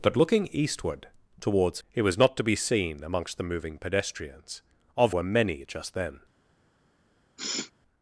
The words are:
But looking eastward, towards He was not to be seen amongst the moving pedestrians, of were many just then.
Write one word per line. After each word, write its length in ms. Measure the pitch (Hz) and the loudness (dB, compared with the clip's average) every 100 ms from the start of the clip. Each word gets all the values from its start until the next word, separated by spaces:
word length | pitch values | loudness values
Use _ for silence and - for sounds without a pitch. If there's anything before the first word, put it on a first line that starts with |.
But 160 | 104 113 | 2 4
looking 300 | 165 220 196 | 4 4 0
eastward, 560 | - 147 - 85 71 - _ _ - | -2 -2 -2 -6 -6 -14 _ _ -6
towards 400 | - 98 90 - - | 0 2 2 0 -8
He 120 | - | 0
was 160 | 101 90 | 2 6
not 200 | 127 - | 4 4
to 60 | |
be 120 | 113 101 | 0 0
seen 480 | - 113 87 73 | 2 0 0 -6
amongst 340 | 78 90 82 - | -4 -4 -4 -8
the 60 | |
moving 340 | 87 85 80 78 | -6 -4 -6 -10
pedestrians, 800 | 92 98 - - 76 - - - _ _ _ - | -2 -2 -2 -10 -14 -14 -18 -20 _ _ _ 2
of 200 | 120 | 2
were 140 | 90 | 2
many 400 | 90 113 104 73 65 | 0 2 0 -2 -10
just 280 | - - | -12 -8
then. 260 | 98 85 67 _ _ _ _ _ _ _ _ _ _ _ - - - - _ _ _ | -6 -6 -8 _ _ _ _ _ _ _ _ _ _ _ -12 -8 -6 -8 _ _ _